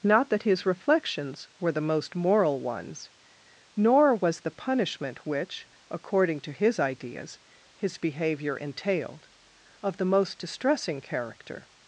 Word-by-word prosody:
Not 220 +6 +6
that 210 0 +1
his 195 -4 +2
reflections 185 - 0
were 170 -3 +1
the 155 -1 -2
most 155 +1 -1
moral 180 -5 +3
ones, - - -8 0.7
nor 255 +6 +7
was 170 -5 0
the 160 - -4
punishment 170 - -3
which, 150 +4 -4 0.2
according 185 -7 0
to 150 - -9
his 210 - +2
ideas, 130 -3 -4 0.4
his 190 -3 -4
behaviour 155 -3 -2
entailed, 145 +7 -4 0.5
of 200 -1 -3
the 190 - -1
most 195 0 +2
distressing 180 - -1
character. 120 -4 -8
175 Hz, 130 wpm, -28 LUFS, 150-205 Hz, 0.7 s, nor